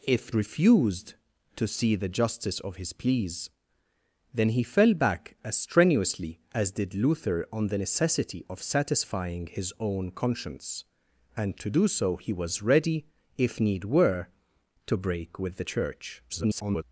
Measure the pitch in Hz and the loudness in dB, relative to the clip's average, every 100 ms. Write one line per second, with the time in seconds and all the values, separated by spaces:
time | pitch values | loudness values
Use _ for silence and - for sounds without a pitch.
0 | - 123 - 113 104 - 190 226 113 90 | 2 0 2 -2 -2 4 6 6 4 -2
1 | - - _ _ _ - 110 - 113 104 | -10 -20 _ _ _ -4 -4 0 0 2
2 | 95 92 117 - 104 - 101 90 90 - | 0 0 0 -2 -6 -6 -8 -10 -12 -4
3 | 123 131 92 82 - _ _ _ _ _ | 0 0 -2 -8 -14 _ _ _ _ _
4 | _ _ _ - 113 123 113 - 226 175 | _ _ _ 0 2 2 2 6 6 6
5 | 127 - - - 113 - - 170 180 131 | 0 0 -10 -14 -8 -8 2 6 6 4
6 | 92 - 82 82 _ 117 101 101 95 95 | 0 -4 -8 -10 _ -2 -2 -2 -4 0
7 | 127 160 107 85 - 110 104 101 95 - | 0 0 0 -2 -2 -4 -2 -2 -2 0
8 | 160 - - 87 - 92 - 139 147 - | 0 0 -2 -6 -10 -12 -2 -2 0 -2
9 | - 95 90 87 85 - 92 - 110 95 | -2 -4 -4 -4 -6 -6 -6 -4 -2 -2
10 | 92 - 123 120 - 67 - - - _ | -4 -2 -2 -2 -6 -10 -12 -12 -14 _
11 | _ _ _ - 101 - 104 131 208 - | _ _ _ -4 -4 -4 -2 2 2 2
12 | 95 90 - 90 85 - 101 147 160 160 | -2 -2 -4 -4 -4 -2 4 4 4 -4
13 | - _ _ - 123 - 107 95 101 147 | -8 _ _ -2 -2 2 0 0 0 2
14 | 151 90 90 _ _ _ _ _ - 104 | 4 0 -8 _ _ _ _ _ -4 -2
15 | 95 87 82 - 92 92 - - 80 - | 0 -4 -6 -6 -6 -4 -4 -2 -4 -6
16 | - - _ - 110 - 208 101 - | -16 -16 _ -2 -2 0 -2 -2 -2